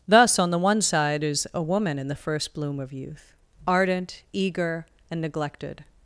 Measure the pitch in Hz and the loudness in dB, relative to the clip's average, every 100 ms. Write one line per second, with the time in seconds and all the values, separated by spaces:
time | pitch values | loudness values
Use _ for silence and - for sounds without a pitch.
0 | - 220 247 - 175 175 185 214 180 160 | 8 6 8 4 2 2 2 2 2 2
1 | 147 151 151 143 - - 160 196 202 139 | 0 0 -2 -2 -4 -6 -2 0 0 -2
2 | 135 143 - 151 - - 147 143 131 135 | -6 -6 -4 -4 -6 -6 -6 -6 -8 -10
3 | 143 151 - _ _ _ - 185 190 185 | -12 -16 -20 _ _ _ 0 2 2 0
4 | 180 - _ 196 190 175 170 165 - _ | -4 -14 _ -2 -2 0 -4 -4 -10 _
5 | _ 165 160 156 147 - 143 - - _ | _ -6 -4 -4 -6 -8 -12 -12 -18 _